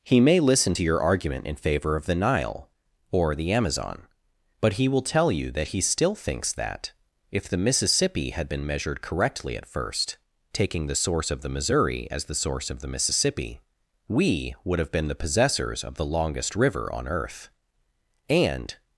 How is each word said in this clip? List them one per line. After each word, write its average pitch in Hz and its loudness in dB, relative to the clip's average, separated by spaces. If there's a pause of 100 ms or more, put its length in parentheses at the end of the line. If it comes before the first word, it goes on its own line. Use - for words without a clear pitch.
He 127 6
may 151 8
listen 131 4
to 87 0
your 80 2
argument 80 0
in 73 -4
favor 76 0
of 78 -4
the 87 0
Nile 87 0 (420)
or 82 2
the 80 -2
Amazon, 71 -2 (580)
but 110 4
he 127 2
will 135 2
tell 156 2
you 67 -2
that 73 -2
he 95 -2
still 185 2
thinks - -6
that 52 -8 (380)
if 98 -4
the 98 0
Mississippi 101 0
had 78 -4
been 71 -4
measured 73 -4
correctly 82 -2
at - -12
first, - -6 (360)
taking 87 0
the 69 -2
source 82 0
of 71 -4
the 71 -6
Missouri 69 0
as - -6
the 76 -8
source 67 -4
of 65 -6
the 67 -8
Mississippi, - -2 (460)
we 101 0
would 87 0
have 80 -2
been 78 0
the 71 -2
possessors 76 0
of 62 -10
the 80 -2
longest 76 -2
river 101 2
on 62 -6
earth. 76 -6 (800)
And 85 0 (200)